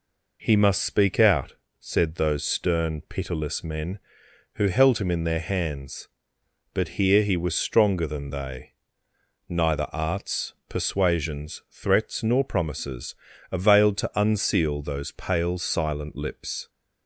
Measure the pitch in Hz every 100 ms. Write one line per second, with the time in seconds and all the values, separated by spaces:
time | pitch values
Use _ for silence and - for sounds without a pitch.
0 | _ _ _ _ - 107 104 98 - -
1 | 101 - 110 76 65 _ _ _ - 98
2 | 82 80 78 73 - - 87 82 82 78
3 | - - 92 82 76 - 82 78 80 95
4 | _ _ _ _ _ - 101 92 135 117
5 | 92 85 82 82 80 95 82 71 69 -
6 | - _ _ _ _ _ _ - 87 -
7 | 95 101 104 87 85 - - 113 104 92
8 | 78 73 71 71 67 65 - _ _ _
9 | _ _ _ _ _ 87 80 76 71 78
10 | 78 95 - - - _ _ 92 - 98
11 | 92 85 76 73 76 - _ - 98 98
12 | - - 110 127 135 98 80 69 - 62
13 | - - - - - 90 98 104 104 101
14 | - - 107 107 - 101 78 73 73 71
15 | 71 - - 90 87 90 - - 78 73
16 | 73 - 73 - - - - _ _ _